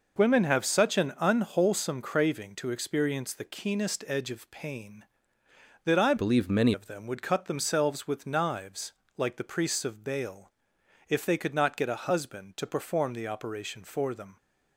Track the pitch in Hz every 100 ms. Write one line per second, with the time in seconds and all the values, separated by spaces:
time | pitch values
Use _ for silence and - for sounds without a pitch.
0 | _ - 220 254 160 131 - - 220 -
1 | 143 - 170 233 196 - 185 202 - 135
2 | - 156 156 143 101 98 131 117 - 151
3 | 147 139 127 - - - 202 202 208 -
4 | - 139 127 113 - - 156 127 104 104
5 | _ _ _ _ _ _ - _ - 170
6 | 240 285 104 123 92 101 120 98 - 101
7 | 113 127 - 185 180 147 - 160 147 139
8 | - 139 135 147 165 110 95 98 - _
9 | _ - 127 123 - - 165 - 135 107
10 | 107 139 117 95 98 _ _ _ _ _
11 | _ 151 - 165 156 143 147 - 127 117
12 | - 175 139 101 98 - 139 143 - 170
13 | 135 117 110 107 117 107 104 110 98 151
14 | 139 110 98 98 _ _ _